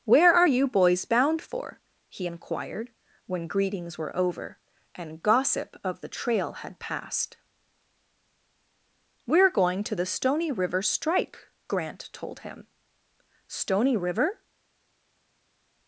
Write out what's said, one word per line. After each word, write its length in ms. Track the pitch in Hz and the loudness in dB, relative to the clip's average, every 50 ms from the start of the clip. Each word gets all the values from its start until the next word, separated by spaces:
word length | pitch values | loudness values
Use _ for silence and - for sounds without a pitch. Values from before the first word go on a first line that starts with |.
| _ | _
"Where 280 | 226 247 294 349 359 - | 6 6 8 8 6 6
are 140 | 339 359 | 6 4
you 200 | 330 247 247 277 | 4 4 2 2
boys 380 | 262 - 196 180 175 180 180 - | 2 4 6 6 6 4 2 0
bound 380 | _ 226 240 269 302 330 - | _ 2 2 4 2 0 -2
for?" 400 | - - - - - - - _ _ _ _ _ _ | -4 -8 -8 -8 -8 -8 -12 _ _ _ _ _ _
he 180 | _ - - 180 | _ -10 -6 -6
inquired 640 | 170 170 165 - - 170 160 135 135 165 196 240 254 _ _ _ _ _ _ _ | -6 -6 -8 -6 -6 -6 -4 -4 -6 -6 -8 -8 -10 _ _ _ _ _ _ _
when 220 | - 185 175 170 | -6 -4 -4 -4
greetings 500 | 165 - 196 196 190 202 180 175 170 - | -2 0 0 0 0 -2 -4 -6 -8 -8
were 180 | - - - - | -6 -8 -4 -2
over 420 | - 185 180 170 - 92 - 196 _ _ _ _ _ _ _ _ | 0 0 0 -2 -4 -10 -12 -14 _ _ _ _ _ _ _ _
and 260 | - 170 156 160 160 | -12 -10 -10 -12 -2
gossip 560 | - 214 220 254 269 - - 147 - - - - - | 2 2 4 4 2 0 -2 -2 -4 -6 -12 -6 -4
of 160 | 185 180 - | -6 -4 -4
the 80 | - | -10
trail 560 | 180 - - - 247 233 202 170 - - - - | -12 -10 -6 -2 0 0 0 0 -4 -6 -10 -12
had 160 | - 180 _ | -12 -12 _
passed. 560 | - - 160 - - - - - - - - _ _ _ _ _ _ _ _ _ _ _ _ _ _ _ _ _ _ _ _ _ _ _ _ _ _ _ _ _ _ _ _ _ _ _ _ _ _ | -8 -8 -8 -8 -8 -8 -6 -6 -6 -6 -8 _ _ _ _ _ _ _ _ _ _ _ _ _ _ _ _ _ _ _ _ _ _ _ _ _ _ _ _ _ _ _ _ _ _ _ _ _ _
"We're 240 | - 285 349 392 370 | 2 4 6 6 6
going 340 | 370 - 185 175 180 190 208 | 4 4 2 2 2 -2 -2
to 120 | - 214 | -2 -2
the 100 | 170 180 | -2 -2
Stony 460 | 185 - - - 262 285 311 339 320 | -4 -4 0 0 0 2 2 0 -2
River 300 | 247 214 185 170 - 185 | 0 0 -2 0 0 -2
strike," 680 | 196 - - - - 302 349 381 - - - - - _ _ _ _ | -2 -2 -4 -2 -2 0 2 2 0 -2 -10 -20 -20 _ _ _ _
Grant 400 | - 208 180 160 156 - - - - - | -4 -4 -2 -2 -4 -10 -12 -16 -18 -12
told 260 | - 165 - - - | -12 -10 -10 -10 -10
him. 280 | - - - - - _ _ _ _ _ _ _ _ _ _ _ _ _ _ _ _ | -12 -14 -14 -14 -18 _ _ _ _ _ _ _ _ _ _ _ _ _ _ _ _
"Stony 520 | _ - - - - 190 196 240 277 254 | _ -10 -8 -2 0 0 2 2 2 2
River? 440 | 196 165 180 175 202 254 359 466 _ _ _ _ _ _ _ _ _ _ _ _ _ _ _ _ _ _ _ _ _ _ _ _ _ _ _ _ _ _ | 2 0 0 0 0 0 0 -2 _ _ _ _ _ _ _ _ _ _ _ _ _ _ _ _ _ _ _ _ _ _ _ _ _ _ _ _ _ _